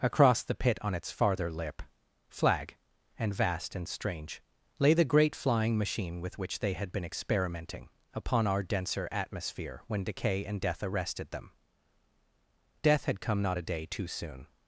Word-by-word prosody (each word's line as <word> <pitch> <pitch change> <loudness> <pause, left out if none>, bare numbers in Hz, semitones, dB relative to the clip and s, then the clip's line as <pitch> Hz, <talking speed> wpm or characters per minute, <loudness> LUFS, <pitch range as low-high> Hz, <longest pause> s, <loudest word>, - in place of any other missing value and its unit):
Across 125 -1 +7
the - - -2
pit 120 -3 +2
on 105 -3 -1
its 85 - -5
farther 95 -4 +1
lip, 80 -2 -6 0.4
flag - - +1 0.4
and 105 -3 -1
vast 90 -6 0
and 90 -3 -5
strange, 80 -3 -5 0.4
lay 145 +3 +7
the 170 0 +6
great 150 +2 +5
flying 115 -4 +2
machine 95 -5 -2
with 90 +3 -7
which 95 - -3
they 100 -3 0
had 100 -1 -5
been 95 -2 -3
experimenting 85 -2 -3 0.3
upon 115 -4 +1
our 100 0 +1
denser 95 0 -2
atmosphere 65 +2 -5
when 105 -4 -2
decay 100 +1 -1
and 100 0 -4
death 85 -2 -2
arrested 95 -3 -3
them. - - -9 1.3
Death 150 -2 +5
had 95 - -1
come 105 -3 0
not 90 -2 0
a - - -2
day 80 -2 -4
too 80 - -5
soon. 70 -4 -7
100 Hz, 170 wpm, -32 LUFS, 85-110 Hz, 1.3 s, Across